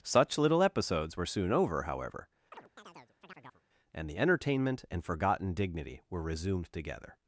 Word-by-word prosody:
Such - - +5
little 160 +4 +5
episodes 80 - +1
were 90 - -3
soon 90 0 -1
over, - - +2
however, - - -7 1.6
and 80 -1 -8
the 75 - -10
entertainment 135 -7 +2
and 85 -2 -6
forgotten 90 +3 0
dignity 85 -6 -5
were 90 -3 -6
resumed 85 +2 -4
together. - - -10
90 Hz, 130 wpm, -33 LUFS, 80-130 Hz, 1.6 s, Such